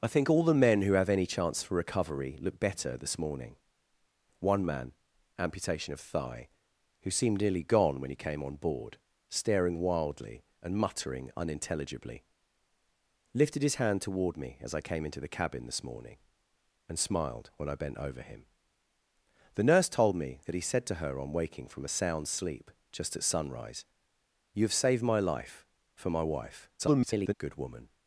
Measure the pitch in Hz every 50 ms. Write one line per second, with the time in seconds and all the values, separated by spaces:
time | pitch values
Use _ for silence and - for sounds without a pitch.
0 | - 117 - 156 139 147 160 160 165 165 156 139 127 117 110 104 95 101 98 95
1 | 95 95 101 95 92 - - - 87 80 - - - - 95 87 82 - - 98
2 | 85 80 73 67 67 67 71 69 64 92 - - 104 101 95 - - 65 62 60
3 | - - - - 82 76 73 65 62 57 - _ _ _ _ _ _ _ _ _
4 | _ _ _ _ _ _ _ _ 87 95 98 98 95 82 73 65 62 64 - _
5 | _ _ _ _ _ _ _ - 90 82 - 76 - - 82 76 - - 71 69
6 | - - - 80 67 62 60 58 65 _ _ _ _ _ _ _ _ _ _ _
7 | _ 95 90 - 127 117 104 98 104 104 95 87 73 - 117 107 95 78 69 65
8 | 67 67 69 - - 78 76 73 69 69 71 71 - 82 73 60 55 53 - _
9 | _ _ _ _ _ _ - - - 117 104 95 90 87 85 82 87 90 87 82
10 | 78 73 71 - 55 52 57 - _ _ _ _ - 87 92 107 107 - - -
11 | - - 65 64 65 - - - 85 82 76 76 - - 90 76 71 69 69 -
12 | - 57 60 57 _ _ _ _ _ _ _ _ _ _ _ _ _ _ _ _
13 | _ _ _ _ _ _ - 120 151 147 - 151 139 147 - - 127 107 101 95
14 | - 104 95 95 92 87 76 80 67 64 65 - - 62 - 76 - - 87 80
15 | 78 76 71 67 69 - - - 85 78 - 64 60 60 - - - 64 60 57
16 | 58 58 55 _ _ _ _ _ _ _ _ _ _ _ _ _ _ - 82 80
17 | - - 98 85 78 65 60 57 53 - _ - 76 73 71 - 76 71 62 -
18 | 69 71 62 62 58 - 55 55 62 _ _ _ _ _ _ _ _ _ _ _
19 | _ _ _ _ _ _ _ _ _ _ _ - 104 131 165 190 175 - - -
20 | 117 104 92 87 76 65 64 65 - - 80 90 - - - 127 - - 95 80
21 | 80 71 65 67 69 71 76 85 82 78 - - 62 58 - 67 69 71 - -
22 | 98 87 82 78 73 - - - 95 87 71 58 - - - _ _ _ - -
23 | - - - - - - - 85 76 69 64 58 53 57 60 - - _ _ _
24 | _ _ _ _ _ _ _ _ _ _ _ 104 110 107 - - - 131 127 117
25 | 117 120 110 107 98 87 76 58 58 - - - - _ _ _ _ _ _ -
26 | - 92 82 82 80 80 78 65 55 - - - - _ _ - - - 147 131
27 | 123 - - 104 98 98 104 _ - 71 - 76 67 62 60 58 57 - _ _
28 | _